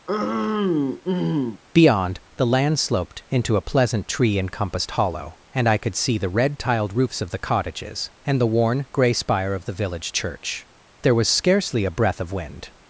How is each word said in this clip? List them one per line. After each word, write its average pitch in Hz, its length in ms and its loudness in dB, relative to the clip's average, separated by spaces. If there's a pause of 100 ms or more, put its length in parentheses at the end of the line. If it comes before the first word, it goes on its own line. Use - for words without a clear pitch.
(1700)
Beyond, 101 460 6 (180)
the 131 100 2
land 139 320 2
sloped - 500 -2
into 120 260 2
a 98 60 4
pleasant 120 460 0
tree 107 320 2
encompassed 92 520 -4
hollow, 80 480 -2 (160)
and 123 140 2
I 107 80 4
could 104 180 -2
see 113 240 0
the 92 100 -2
red 127 300 0
tiled 110 340 -2
roofs 123 280 0
of 92 100 -6
the 95 80 -6
cottages, - 720 -4 (160)
and 139 140 0
the 120 60 4
worn, 117 440 2
grey 123 220 2
spire 98 400 0
of 92 120 -4
the 104 80 -6
village 87 380 -4
church. - 560 -6 (360)
There 127 120 4
was 117 140 2
scarcely 180 560 2
a 92 60 -2
breath 98 280 0
of 87 140 -6
wind. 73 380 -8 (180)